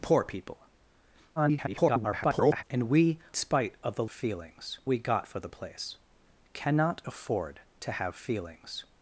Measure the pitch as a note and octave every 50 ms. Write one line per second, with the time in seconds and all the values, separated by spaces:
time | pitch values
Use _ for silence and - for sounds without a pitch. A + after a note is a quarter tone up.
0 | - - E3 C3 - - - F#2+ - - - _ - _ _ _ _ _ _ _
1 | _ _ _ - - _ _ D#3+ D3+ D3+ D3+ C#3+ - D3+ - - E3+ D3+ B2 A#2+
2 | G#2+ A2 G#2 - - - - - A#2 C#3+ D3 - - _ - B2 A#2+ A2+ C3+ D#3+
3 | E3 E3 D#3+ D#3+ - - - - - - D#3 C#3 A#2+ F#2+ - _ - A#2+ G#2 -
4 | A#2 A2 - - - A2+ G2+ E2+ E2 D#2+ _ - - - - - _ C3+ C3 A2+
5 | A2+ B2+ A#2 G2+ - - - G2 - F#2 - - F#2+ F2+ - - - - - _
6 | _ _ _ _ _ _ _ _ _ _ _ - - D3 D3 D3+ D#3 E3+ F3 -
7 | - B2+ - - - - A#2+ G2 E2 D2 C#2+ - - _ _ _ - - G2+ -
8 | G2 F2+ F2 - - - A#2 G#2 F2 E2 D#2+ - - - - - - _ _ _